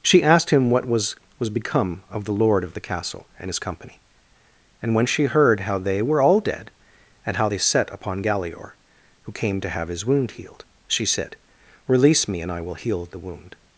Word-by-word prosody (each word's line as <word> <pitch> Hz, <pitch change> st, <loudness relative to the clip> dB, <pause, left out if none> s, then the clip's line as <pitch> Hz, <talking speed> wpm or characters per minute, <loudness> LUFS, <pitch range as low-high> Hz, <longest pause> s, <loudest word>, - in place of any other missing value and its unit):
She 180 Hz, -2 st, +7 dB
asked 165 Hz, +2 st, +6 dB
him 130 Hz, -5 st, +4 dB
what 125 Hz, +1 st, +2 dB
was 115 Hz, -3 st, 0 dB, 0.2 s
was 115 Hz, -3 st, -3 dB
become 95 Hz, -5 st, -2 dB
of 105 Hz, +1 st, -8 dB
the 105 Hz, -, -3 dB
lord 105 Hz, -2 st, +3 dB
of 90 Hz, -, -9 dB
the -, -, -11 dB
castle, -, -, -7 dB
and -, -, -10 dB
his -, -, -2 dB
company; -, -, -11 dB, 0.8 s
and 115 Hz, -1 st, -1 dB
when 115 Hz, +2 st, +4 dB
she 145 Hz, +3 st, +2 dB
heard 140 Hz, -7 st, +4 dB
how 100 Hz, 0 st, -3 dB
they 95 Hz, +1 st, -2 dB
were 150 Hz, +7 st, +2 dB
all 190 Hz, +4 st, +6 dB
dead, -, -, -6 dB, 0.5 s
and -, -, -4 dB
how 110 Hz, -, +2 dB
they 100 Hz, -1 st, -3 dB
set 95 Hz, -, +2 dB
upon 95 Hz, +1 st, -7 dB
Galaor 100 Hz, -6 st, -4 dB, 0.5 s
who -, -, -14 dB
came 100 Hz, -3 st, -3 dB
to 100 Hz, -, -6 dB
have 85 Hz, 0 st, -5 dB
his 85 Hz, +3 st, -6 dB
wound 135 Hz, -2 st, +1 dB
healed, -, -, -17 dB, 0.2 s
she -, -, +1 dB
said. -, -, 0 dB, 0.5 s
Release 135 Hz, +1 st, +5 dB
me 90 Hz, -4 st, -4 dB
and 85 Hz, -, -7 dB
I 85 Hz, -1 st, -6 dB
will 85 Hz, +1 st, -8 dB
heal 85 Hz, +2 st, -5 dB
the 90 Hz, +2 st, -14 dB
wound. 90 Hz, 0 st, -14 dB
105 Hz, 210 wpm, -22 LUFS, 95-125 Hz, 0.8 s, She